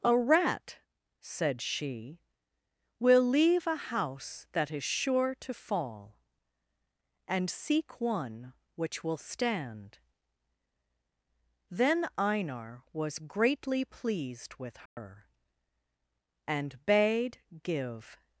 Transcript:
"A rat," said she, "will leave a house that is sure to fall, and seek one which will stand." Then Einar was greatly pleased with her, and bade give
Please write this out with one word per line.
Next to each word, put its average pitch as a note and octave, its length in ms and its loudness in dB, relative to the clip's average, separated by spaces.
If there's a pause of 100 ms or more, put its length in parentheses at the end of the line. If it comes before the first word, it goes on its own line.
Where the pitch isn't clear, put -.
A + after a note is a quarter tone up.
"A A#3+ 140 6
rat," B3 600 2 (400)
said C#3 420 -2
she, C3+ 580 -6 (800)
"will B3+ 240 8
leave D#4 460 4
a D#4+ 240 -4
house C#3+ 640 -4
that D3+ 180 0
is D3 120 -4
sure C4 520 0
to - 180 -10
fall, A2 720 -6 (1040)
and F3+ 240 0
seek - 500 -2
one B2+ 520 -4 (220)
which - 280 -4
will D#3+ 140 -2
stand." B2+ 840 -4 (1700)
Then C#4 380 2 (100)
Einar C#3 760 -2
was D#3 280 -4
greatly C4 680 0
pleased D3 720 -6
with B2 220 -10
her, G#2 520 -16 (1160)
and C#3+ 380 -4
bade A3 540 2 (220)
give B2+ 560 -4 (220)